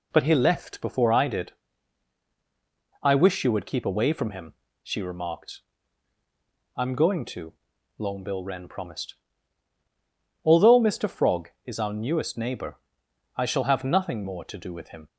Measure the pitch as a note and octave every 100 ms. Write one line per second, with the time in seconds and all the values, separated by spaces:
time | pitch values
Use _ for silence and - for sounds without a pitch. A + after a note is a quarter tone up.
0 | _ D#3 C#3 D3+ C#3 E3+ - - A2+ -
1 | A#2 A#2+ C#3+ G2+ F2 _ _ _ _ _
2 | _ _ _ _ _ _ _ _ _ _
3 | C#3+ C#3 F#3 - - G#2+ - B2 G#2+ F#2+
4 | B2+ D#3+ A2 F#2+ D#2+ _ _ _ - -
5 | F#2 F2 F2 D#2+ - - _ _ _ _
6 | _ _ _ _ _ _ _ - B2+ B2+
7 | E3+ F#3 A2+ - D#2+ _ _ _ _ -
8 | G#2 G2 F#2+ F#2+ F#2 F#2 F2+ - F2+ -
9 | - _ _ _ _ _ _ _ _ _
10 | _ _ _ _ D#3 E3 G#3+ B3 A3 -
11 | G3 - B2+ F2 E2+ _ - A2+ G#2 G#2
12 | A#2 D#3+ - - A#2 B2+ D2+ - _ _
13 | _ _ _ - B2+ C#3+ B2+ C3 C3+ F3
14 | F#3 A#2 F#2+ F#2 - F#2 F#2 E2+ E2 E2
15 | D#2